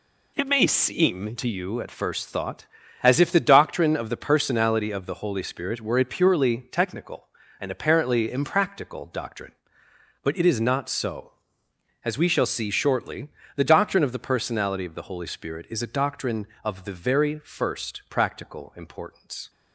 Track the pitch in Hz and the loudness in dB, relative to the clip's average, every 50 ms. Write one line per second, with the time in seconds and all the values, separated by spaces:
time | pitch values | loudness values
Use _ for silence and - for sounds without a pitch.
0 | _ _ _ _ _ _ _ - 277 269 285 285 247 - - - - - 101 - | _ _ _ _ _ _ _ -4 0 0 2 2 2 2 2 0 -2 -2 2 2
1 | 165 - 90 92 98 107 120 - - 123 104 92 90 95 107 120 98 - - - | 2 2 2 -2 -6 -6 -6 -4 -4 -4 -2 -2 -4 -4 -4 -4 -6 -8 -6 -4
2 | 104 90 82 - - - - 90 80 98 135 - - _ _ - - - - - | -4 -4 -4 -6 -8 -4 -4 -4 -4 -4 -6 -10 -18 _ _ -20 -20 -20 -12 4
3 | - 127 123 113 175 - - 165 120 - 135 139 151 - - - 170 151 156 135 | 4 4 6 6 4 4 4 2 6 8 8 8 8 6 0 0 2 2 2 0
4 | 117 107 117 - - - 147 147 - - 123 113 113 113 113 113 104 107 104 98 | -2 -4 -6 -8 0 0 2 2 2 0 0 2 2 2 2 0 0 -2 -4 -6
5 | 92 92 87 - - 104 101 98 92 - - - 87 95 113 - 110 107 120 127 | -6 -6 -8 -6 -6 -4 -4 -4 -6 -6 -10 -8 -6 -6 -6 -6 -4 0 2 2
6 | 127 - - - 180 190 185 156 135 123 117 113 - _ - - 190 190 - 110 | 2 0 0 2 2 4 4 4 2 2 0 -2 -6 _ -2 -2 -2 -2 -2 -14
7 | - - 87 - _ _ _ _ - _ - _ 101 95 95 _ - 151 160 165 | -10 -12 -14 -14 _ _ _ _ -20 _ -14 _ -8 -8 -8 _ 2 2 4 4
8 | 135 127 123 120 110 - 123 131 143 - - 196 196 - - - 98 _ - 76 | 4 2 2 2 2 0 -2 -4 -4 0 0 0 0 0 -4 -12 -12 _ -10 -10
9 | 73 82 - 87 71 - - - 71 - _ _ _ _ _ _ _ _ _ _ | -10 -8 -8 -10 -10 -8 -12 -16 -16 -16 _ _ _ _ _ _ _ _ _ _
10 | _ _ _ _ _ 139 151 185 170 175 135 107 113 123 131 139 139 - - - | _ _ _ _ _ -4 -2 2 2 2 2 4 2 2 0 0 -2 -6 -8 -4
11 | - 98 80 69 - - _ _ _ _ _ _ _ _ _ _ _ _ _ _ | -4 -4 -6 -6 -14 -16 _ _ _ _ _ _ _ _ _ _ _ _ _ _
12 | _ 117 107 131 165 175 - 151 127 - - - 113 104 101 - - 147 131 120 | _ -6 0 0 0 2 4 2 2 0 0 -4 -4 -2 -2 0 0 0 0 0
13 | - - 76 90 135 - _ _ - - - - 135 123 160 170 196 - - 190 | -4 -8 -10 -10 -10 -12 _ _ -20 -10 -2 -2 4 6 6 6 6 4 2 2
14 | 156 127 117 120 - - 131 120 - - 120 110 101 101 98 95 92 85 80 87 | 2 2 0 -6 -2 -2 -2 -2 0 -2 -2 0 0 0 0 -2 -4 -6 -8 -10
15 | 85 - 95 87 87 80 - - - 82 80 80 85 _ 110 107 117 113 - 139 | -10 -8 -8 -6 -6 -8 -10 -10 -8 -8 -8 -8 -8 _ -6 -6 -6 -4 -2 -2
16 | 139 143 139 - - 123 113 110 104 _ - - - 110 98 95 90 104 92 85 | -2 -2 -2 -4 -4 -2 -2 -2 -4 _ -14 -6 -6 -6 -6 -4 -8 -10 -10 -4
17 | 85 123 131 143 151 147 151 151 _ - - - 123 92 73 - - - - - | -2 0 2 2 2 0 -2 -8 _ -20 -6 -4 -4 -4 -4 -6 -10 -12 -14 -16
18 | - _ - 123 110 95 - - 80 - 78 76 71 - _ 87 85 - - - | -20 _ 0 0 0 0 -2 -10 -16 -12 -12 -12 -12 -12 _ -16 -16 -14 -12 -12
19 | 85 85 _ _ _ _ - - - - _ _ _ _ | -12 -12 _ _ _ _ -14 -14 -14 -18 _ _ _ _